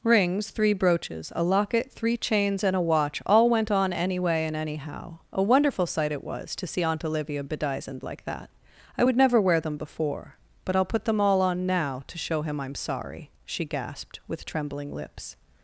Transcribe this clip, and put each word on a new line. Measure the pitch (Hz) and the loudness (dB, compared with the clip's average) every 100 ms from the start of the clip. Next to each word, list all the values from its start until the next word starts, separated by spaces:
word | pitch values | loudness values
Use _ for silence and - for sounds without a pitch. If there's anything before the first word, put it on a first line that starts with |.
Rings, | 226 226 180 185 - | 4 4 4 -2 -4
three | - 214 | 2 2
brooches, | 196 180 170 - 160 160 | 4 4 2 0 -10 -6
a | - | -2
locket, | 170 190 208 226 - | 2 2 2 -2 -2
three | - 226 233 | -4 -2 0
chains | - 214 202 196 | 0 0 2 0
and | 196 | 0
a | 185 | 2
watch | 170 156 147 - - | 2 2 2 -2 4
all | 214 240 | 6 6
went | 233 220 | 4 2
on | 196 190 | 2 2
anyway | 185 185 180 180 160 160 | 0 0 0 2 0 0
and | |
anyhow. | 156 156 151 143 147 - 165 _ | -2 -4 -6 -8 -10 -10 -14 _
A | - | -2
wonderful | 202 269 285 - | 4 6 4 2
sight | 175 - 151 | 0 0 -2
it | 147 | -2
was | - 135 - | -6 -8 -8
to | - | -8
see | 175 - | -6 -2
Aunt | 165 160 | 0 0
Olivia | 160 156 147 143 | -2 -2 -2 -4
bedizened | 139 151 147 135 - 127 | -4 -4 -2 -4 -6 -8
like | - - | -8 -8
that! | - - - _ - - - - | -8 -8 -10 _ -20 -20 -14 0
"I | |
would | 247 240 | 2 4
never | 262 233 | 4 4
wear | 185 165 | 4 2
them | 156 151 | 0 -6
before | 156 - 151 139 - - _ _ | -8 -4 -4 -4 -10 -20 _ _
but | - | -2
I'll | 185 185 | 0 0
put | 220 | 0
them | - 214 | 0 2
all | 202 190 | 4 4
on | 185 180 185 | 2 0 0
now | 185 143 131 - | 0 0 -4 -8
to | 165 | -10
show | - 160 | -2 -2
him | 156 147 | -2 -4
I'm | 135 139 | -4 -6
sorry," | - 131 - 151 151 _ | -4 -4 -6 -10 -14 _
she | - - 156 | -10 -6 -4
gasped, | 143 98 - - - - | -4 -4 -8 -14 -18 -8
with | 165 - | -8 -4
trembling | 156 147 143 143 143 | -4 -4 -4 -6 -8
lips. | - - - - _ _ | -8 -12 -16 -18 _ _